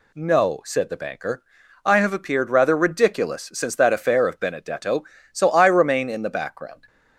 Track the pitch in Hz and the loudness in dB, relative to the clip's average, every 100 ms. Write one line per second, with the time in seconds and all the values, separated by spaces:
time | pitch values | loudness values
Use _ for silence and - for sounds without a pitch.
0 | _ 151 165 156 98 73 - - 90 82 | _ -12 0 2 2 -2 -4 -4 -4 -6
1 | 71 65 95 127 _ _ _ _ - 202 | -10 -8 -8 -8 _ _ _ _ 0 2
2 | 202 190 - 135 123 127 135 156 170 165 | 2 -4 -4 -2 2 2 4 2 0 2
3 | 226 - 87 73 - - 127 - 120 107 | 0 2 -6 -6 -12 -8 -8 2 2 2
4 | - 123 104 85 92 82 - 78 98 139 | 0 0 0 -2 -8 -6 -12 -8 -4 -6
5 | - _ _ - 185 165 185 180 151 131 | -6 _ _ -2 2 4 4 4 2 0
6 | 131 110 107 90 76 - - - _ _ | -4 -6 -6 -6 -8 -12 -18 -18 _ _
7 | _ | _